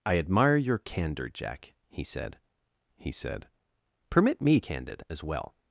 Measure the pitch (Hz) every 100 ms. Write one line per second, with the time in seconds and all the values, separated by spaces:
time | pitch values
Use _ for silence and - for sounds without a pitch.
0 | 104 87 78 98 139 147 127 113 - -
1 | 80 69 60 - 53 67 - _ _ -
2 | 71 67 53 - _ _ _ _ _ _
3 | - - 65 52 - _ _ _ _ _
4 | _ 170 220 - 143 151 - 69 62 -
5 | - 78 78 78 50 _ _